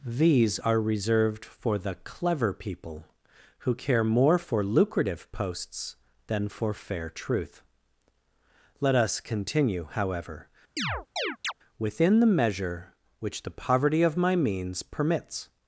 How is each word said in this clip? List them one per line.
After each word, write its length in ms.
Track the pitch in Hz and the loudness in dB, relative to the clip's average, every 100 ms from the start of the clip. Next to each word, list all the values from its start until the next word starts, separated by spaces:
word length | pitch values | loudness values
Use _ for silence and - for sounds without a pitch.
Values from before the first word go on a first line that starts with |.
These 540 | 123 120 165 135 113 - | -6 2 4 6 4 0
are 240 | 113 113 | 0 0
reserved 640 | 107 107 101 113 110 107 | 0 -2 2 2 2 -2
for 320 | - - 117 104 | -14 -6 -2 -2
the 180 | 95 90 | -2 -8
clever 480 | - - 175 160 110 | -12 -4 -2 0 0
people 540 | 82 107 90 82 78 - _ _ _ - _ | -2 -8 -8 -10 -12 -14 _ _ _ -20 _
who 160 | - | -4
care 300 | 123 - 120 | -2 0 2
more 340 | 110 113 139 175 | 2 4 4 2
for 240 | - 110 | 0 -2
lucrative 640 | 98 120 208 - 117 85 - | 2 2 2 2 -2 -4 -10
posts 680 | - 98 87 - - - - _ _ - | -6 -6 -6 -12 -12 -14 -16 _ _ -4
than 200 | 107 104 | -2 -2
for 260 | - 107 | -2 -4
fair 360 | 101 - 90 82 | -4 -6 -6 -6
truth. 540 | - - 117 82 - _ _ _ _ _ _ _ _ _ _ _ _ | -8 -2 -2 -2 -12 _ _ _ _ _ _ _ _ _ _ _ _
Let 160 | 139 | 2
us 240 | 127 110 - | 2 2 -2
continue, 680 | - 110 98 151 131 90 78 | -4 -4 -2 0 0 0 -4
however, 560 | - 95 90 - 78 - _ _ - 175 466 - - 427 262 - - _ _ | -4 -2 -2 -6 -14 -16 _ _ -10 -6 -6 -8 -6 -6 -6 -12 -12 _ _
within 400 | 110 - 165 220 | -6 2 4 6
the 80 | 233 | 6
measure 680 | 175 117 98 92 85 87 _ _ _ | 4 2 0 -4 -6 -12 _ _ _
which 220 | 107 - | -8 -6
the 80 | - | -12
poverty 540 | - - 127 143 156 | -10 0 2 2 4
of 120 | 165 156 | 2 2
my 200 | 180 185 | 2 2
means 480 | 127 95 92 92 | 2 0 -4 -8
permits. 680 | - - 151 165 - - - _ | -10 -2 0 0 -4 -14 -14 _